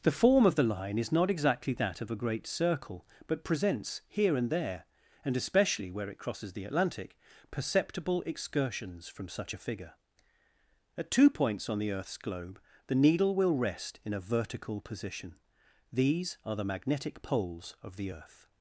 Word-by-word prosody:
The 160 - +5
form 240 - +8
of 180 - +4
the 150 - +5
line 100 -2 -1
is 115 -1 -1
not 175 +4 +4
exactly 150 -7 +2
that 115 -8 -2
of - - -6
a 115 - -2
great 110 0 -3
circle, 165 - -1 0.2
but 160 0 -2
presents 185 +5 -1
here 200 -6 +2
and 120 -2 0
there 155 - -2 0.4
(and 130 -2 0
especially 130 - +2
where 100 +1 -5
it 100 - -12
crosses 100 -4 -7
the 100 - -7
Atlantic) 170 - -2 0.3
perceptible 180 +5 0
excursions 115 - -3
from - - -10
such - - -6
a - - -9
figure. - - -8 1.0
At - - -7
two 280 +3 +10
points 105 - -1
on 105 -2 -1
the 105 -1 -1
earth's 95 -1 -6
globe 95 -1 -8 0.3
the 130 - 0
needle 170 +8 +6
will 185 -5 +4
rest 125 -2 -3
in 105 - -3
a 100 - -4
vertical 110 0 -3
position. - - -9 0.6
These 145 +8 +1
are 110 -1 -3
the 105 - -3
magnetic 100 +9 -3
poles 85 -4 -3
of 95 -2 -13
the 100 -2 -5
earth. 80 -5 -14
125 Hz, 175 wpm, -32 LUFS, 100-165 Hz, 1.0 s, two